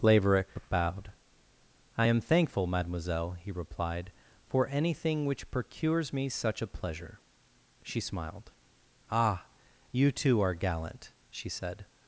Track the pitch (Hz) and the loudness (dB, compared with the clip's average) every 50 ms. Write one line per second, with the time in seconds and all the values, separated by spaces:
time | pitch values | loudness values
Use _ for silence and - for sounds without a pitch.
0 | - 110 110 107 95 101 98 95 95 _ - - - - 95 90 85 82 90 101 | 8 8 8 8 8 6 4 4 4 _ -8 -14 -6 -2 0 2 2 0 -2 -6
1 | 101 - - _ _ _ _ _ _ _ _ _ _ _ _ _ _ _ _ - | -14 -16 -20 _ _ _ _ _ _ _ _ _ _ _ _ _ _ _ _ 0
2 | 113 117 117 117 - - 160 175 170 - - 101 92 90 90 90 85 87 87 85 | 2 4 4 2 2 4 4 4 4 2 0 -2 0 0 0 -2 -2 -2 -4 -4
3 | 80 87 85 82 85 87 90 85 - 104 90 90 82 - - - 87 82 85 87 | -2 -2 -2 -2 -2 -4 -6 -8 -10 -8 -8 -8 -8 -8 -6 -6 -4 -4 -4 -6
4 | 87 - - - _ - _ _ _ _ - 131 127 135 139 143 160 170 165 - | -8 -10 -16 -20 _ -20 _ _ _ _ 0 0 0 0 0 -2 0 -2 -2 -2
5 | - 160 156 151 147 139 139 - - - - 131 117 _ - - - 156 160 165 | -2 -2 -2 0 -2 -2 -2 -4 -6 -6 -6 -6 -6 _ -8 -4 -2 0 0 0
6 | 156 - - 135 135 135 - - - 113 107 - 117 101 - - - 87 80 82 | -2 -2 -4 -4 -4 -4 -4 -2 -2 -2 -2 -2 -6 -6 -6 -6 -6 -6 -6 -6
7 | - - - - _ _ _ _ _ _ _ _ _ _ _ _ - - - 113 | -10 -14 -16 -20 _ _ _ _ _ _ _ _ _ _ _ _ -16 -6 -6 -6
8 | - - - 90 80 80 87 98 - - _ _ _ _ _ _ _ _ _ _ | -6 -4 -6 -6 -6 -8 -10 -14 -18 -20 _ _ _ _ _ _ _ _ _ _
9 | _ - 110 117 117 110 95 85 - _ _ _ _ - _ _ _ _ - 127 | _ -2 0 2 2 2 0 -2 -8 _ _ _ _ -20 _ _ _ _ 0 2
10 | 135 143 - - - 139 123 107 101 92 90 85 98 92 82 80 80 - - - | 2 2 2 2 2 4 4 4 4 2 0 0 0 -2 0 -2 -4 -8 -10 -12
11 | - - _ _ _ _ - - - 95 - - 92 87 90 104 101 _ _ _ | -18 -20 _ _ _ _ -16 -10 -8 -8 -8 -6 -6 -8 -8 -10 -14 _ _ _
12 | _ | _